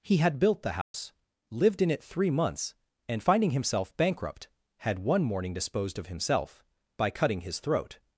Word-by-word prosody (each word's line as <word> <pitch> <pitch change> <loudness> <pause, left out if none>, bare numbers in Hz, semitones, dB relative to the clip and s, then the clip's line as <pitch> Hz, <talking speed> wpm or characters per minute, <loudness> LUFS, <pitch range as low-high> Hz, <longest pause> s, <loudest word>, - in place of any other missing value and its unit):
He 200 - +3
had 160 -4 +3
built 205 +1 +4
the - - -2
house, - - -7 0.4
lived 210 -3 +3
in 180 -4 +5
it 145 - -2
three 185 0 0
months, 135 - -1 0.3
and 115 -3 -3
finding 190 - +5
himself 125 -8 -1
bankrupt, 175 +2 -1 0.3
had 100 -3 -2
one 160 - +2
morning 95 -5 -3
disposed 95 +1 -3
of 90 - -8
himself 85 -3 -2 0.3
by - - +1
cutting 90 - 0
his 85 -2 -5
throat. - - -2
135 Hz, 175 wpm, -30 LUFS, -, 0.4 s, in